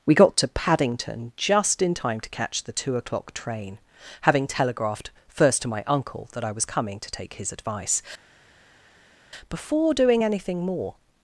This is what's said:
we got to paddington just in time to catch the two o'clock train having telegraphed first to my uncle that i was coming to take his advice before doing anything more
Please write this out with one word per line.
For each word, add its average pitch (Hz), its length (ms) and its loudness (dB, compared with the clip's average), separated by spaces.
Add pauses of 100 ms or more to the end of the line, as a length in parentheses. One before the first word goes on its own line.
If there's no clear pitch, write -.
we 151 100 6
got 185 240 8
to 139 100 0
paddington 120 880 -2
just - 460 2
in 175 120 2
time 113 260 -2
to - 100 -14
catch - 320 -6
the 113 100 -12
two 127 240 -4
o'clock - 380 -6
train 104 440 -8 (440)
having 139 240 4
telegraphed 117 640 -2 (180)
first 135 340 4
to 123 60 -4
my 107 180 -4
uncle 139 460 -2
that 117 120 -6
i 110 80 -4
was 110 120 -6
coming 107 380 -4
to - 100 -14
take - 240 -12
his - 160 -8
advice - 500 -4 (1500)
before 311 460 0
doing 240 300 4
anything 185 420 -2
more 151 300 -4 (280)